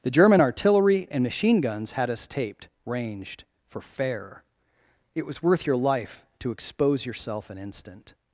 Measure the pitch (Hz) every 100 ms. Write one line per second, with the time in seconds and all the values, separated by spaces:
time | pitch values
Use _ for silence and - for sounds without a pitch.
0 | 127 135 208 190 135 - 202 202 196 196
1 | 180 139 123 - 214 226 127 107 107 -
2 | 123 113 - - 110 - - _ - 123
3 | 117 101 95 - _ _ _ - - -
4 | 131 113 95 - _ _ _ _ _ _
5 | _ 165 147 139 170 180 - 127 135 135
6 | 101 - _ _ 123 110 - - 143 143
7 | 127 110 - 107 - 98 98 - - 95
8 | - _ _